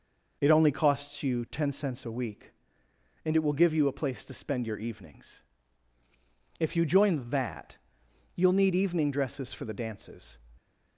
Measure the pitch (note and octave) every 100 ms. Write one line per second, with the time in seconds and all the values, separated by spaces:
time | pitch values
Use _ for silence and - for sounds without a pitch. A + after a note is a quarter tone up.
0 | _ _ _ _ C#3+ D#3 D#3 C#3+ D#3 C#3
1 | - - C#3 B2 A#2 - D3 C3 C#3 A#2+
2 | A#2 A#2 A#2+ G2+ - _ _ _ _ _
3 | _ _ D#3+ D#3 D#3 C#3 E3+ D#3 C#3+ -
4 | C#3+ B2 - C3 - B2+ A2+ G2 A#2 G#2+
5 | E2 - - - _ _ _ _ _ _
6 | _ _ _ _ _ _ D#3+ E3+ D#3 F3+
7 | G#3 D#3 A#2+ C3+ A#2 - - - _ _
8 | _ _ _ - F3+ F#3+ G3 F3+ F#3+ E3+
9 | D3 C#3 C3 - B2+ - A#2 G#2 A2+ G#2+
10 | - - - - - - _ _ _